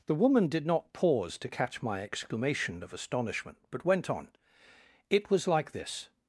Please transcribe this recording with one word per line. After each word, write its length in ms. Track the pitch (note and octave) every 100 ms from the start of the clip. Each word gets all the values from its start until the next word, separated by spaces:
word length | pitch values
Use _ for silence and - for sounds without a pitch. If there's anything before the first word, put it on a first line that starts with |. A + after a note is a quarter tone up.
The 100 | -
woman 320 | D3+ B3 C4 E3
did 180 | D#3+
not 280 | D#3 E3 -
pause 440 | - F3 B2+ E2+ -
to 100 | -
catch 320 | - B2+ -
my 200 | A#2+ F#2+
exclamation 840 | G2+ - - A2+ C3+ - - F2
of 100 | F2
astonishment, 640 | F2+ - B2 A2+ - - - _
but 160 | B2+
went 240 | E3+ F#3 -
on, 220 | G2+ - _ _ _ - - _ _ _
"It 220 | G3+ G3+
was 180 | G3 -
like 240 | D#3+ -
this. 380 | F#2+ - - - _